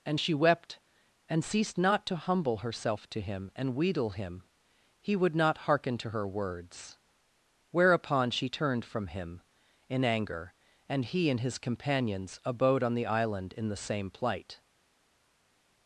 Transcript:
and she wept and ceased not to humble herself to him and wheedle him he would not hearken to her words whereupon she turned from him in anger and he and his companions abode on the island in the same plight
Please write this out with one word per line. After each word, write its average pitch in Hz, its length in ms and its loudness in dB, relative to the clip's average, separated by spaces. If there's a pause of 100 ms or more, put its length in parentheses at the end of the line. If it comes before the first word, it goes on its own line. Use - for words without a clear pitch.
and 151 140 0
she 170 160 0
wept 165 460 4 (480)
and 160 160 0
ceased 214 320 0
not 190 300 2
to 190 100 -2
humble 151 420 0
herself 110 520 -2
to 110 100 -4
him 95 340 -6
and 127 220 -2
wheedle 147 340 0
him 92 340 -8 (580)
he 202 140 0
would 175 200 2
not 156 300 2
hearken 135 320 2
to 110 140 -6
her 104 180 -2
words 92 720 -6 (720)
whereupon 160 580 4
she 131 180 -2
turned 127 400 -2
from 107 220 -6
him 87 340 -8 (480)
in 131 140 0
anger 101 500 0 (360)
and 135 160 0
he 170 240 0
and 127 100 2
his 120 200 -4
companions 117 840 -2
abode 131 400 2
on 120 120 0
the 120 120 0
island 104 460 0
in 110 160 -4
the 101 80 -2
same 101 340 -4
plight - 480 -6 (1300)